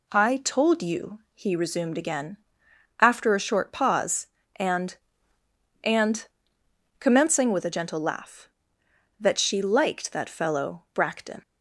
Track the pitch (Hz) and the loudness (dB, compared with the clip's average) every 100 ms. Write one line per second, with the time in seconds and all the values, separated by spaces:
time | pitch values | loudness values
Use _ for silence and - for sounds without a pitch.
0 | _ 208 214 269 - - 320 339 175 170 | _ 2 2 0 -2 2 2 2 0 -4
1 | - 214 _ _ 208 170 170 175 165 160 | -6 -14 _ _ -2 -2 -2 -2 -4 -6
2 | 165 151 151 202 _ _ _ _ _ - | -6 -6 -8 -14 _ _ _ _ _ 4
3 | 233 240 233 202 - 196 - - 262 165 | 4 4 0 0 0 -2 -2 -2 0 2
4 | - - - _ _ - 190 180 180 - | 0 -6 -8 _ _ -6 -2 -2 -4 -10
5 | _ _ _ _ _ _ _ _ - 226 | _ _ _ _ _ _ _ _ -2 2
6 | 214 220 - _ _ _ _ _ _ _ | 2 0 -8 _ _ _ _ _ _ _
7 | 262 247 320 - 254 185 170 170 170 160 | 4 6 6 2 2 0 -2 -6 -6 -4
8 | 156 - - - - _ _ _ _ _ | -4 -4 -12 -20 -20 _ _ _ _ _
9 | _ _ 208 - - 202 196 233 294 - | _ _ 0 2 -2 -2 0 2 2 -4
10 | - 160 - - 160 147 139 175 _ - | -8 -8 -8 -4 -4 -2 -4 -8 _ -4
11 | 160 - - - _ _ | -4 -4 -16 -16 _ _